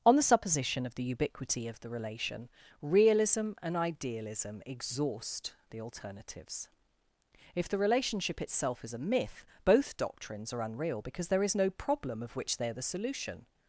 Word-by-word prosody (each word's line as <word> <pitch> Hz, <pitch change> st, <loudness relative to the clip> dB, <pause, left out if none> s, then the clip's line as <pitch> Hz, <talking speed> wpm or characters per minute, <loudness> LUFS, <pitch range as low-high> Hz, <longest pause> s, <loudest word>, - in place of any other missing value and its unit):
On 235 Hz, +1 st, +10 dB
the 295 Hz, -, +6 dB
supposition 155 Hz, -, +4 dB
of 120 Hz, -, -13 dB
the 125 Hz, -, -4 dB
ubiquity 125 Hz, -1 st, -2 dB
of 115 Hz, -2 st, -10 dB
the 115 Hz, -, -11 dB
relation, 115 Hz, 0 st, -5 dB, 0.3 s
realism 215 Hz, +5 st, +6 dB
and 170 Hz, 0 st, -2 dB
idealism 110 Hz, -10 st, -4 dB
exhaust 135 Hz, +2 st, -4 dB, 0.2 s
the 110 Hz, -, -11 dB
alternatives; 110 Hz, -2 st, -10 dB, 0.8 s
if 175 Hz, -1 st, -2 dB
the 200 Hz, -, 0 dB
relationship 205 Hz, -4 st, +2 dB
itself 125 Hz, -, -1 dB
is 115 Hz, +1 st, -8 dB
a -, -, -6 dB
myth, 215 Hz, -, -1 dB, 0.2 s
both 235 Hz, +10 st, +6 dB
doctrines 110 Hz, +3 st, -6 dB
are 120 Hz, -, -3 dB
unreal 110 Hz, +2 st, -3 dB
because 135 Hz, +9 st, -6 dB
there 195 Hz, 0 st, +3 dB
is 205 Hz, -, +3 dB
no 190 Hz, -2 st, +3 dB
problem 185 Hz, -, -3 dB
of 115 Hz, -, -11 dB
which -, -, 0 dB
they 120 Hz, -1 st, -2 dB
are -, -, -5 dB
the 125 Hz, -, -9 dB
solution. 230 Hz, -, -4 dB
135 Hz, 160 wpm, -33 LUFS, -, 0.8 s, On